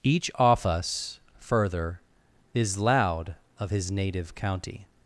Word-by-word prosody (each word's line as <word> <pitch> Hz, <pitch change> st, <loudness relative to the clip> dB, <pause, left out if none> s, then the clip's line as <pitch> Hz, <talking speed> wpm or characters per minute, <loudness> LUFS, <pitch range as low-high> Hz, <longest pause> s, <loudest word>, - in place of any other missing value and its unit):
Each 155 Hz, +6 st, +3 dB
off 120 Hz, -4 st, +6 dB
us, 90 Hz, -1 st, -2 dB, 0.2 s
further, 90 Hz, -6 st, -1 dB, 0.5 s
is 110 Hz, -5 st, +1 dB
loud 100 Hz, -7 st, +2 dB, 0.2 s
of 105 Hz, 0 st, -6 dB
his 95 Hz, -3 st, -2 dB
native 95 Hz, -3 st, -3 dB
county. 100 Hz, +2 st, -6 dB
100 Hz, 120 wpm, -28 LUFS, 90-115 Hz, 0.5 s, off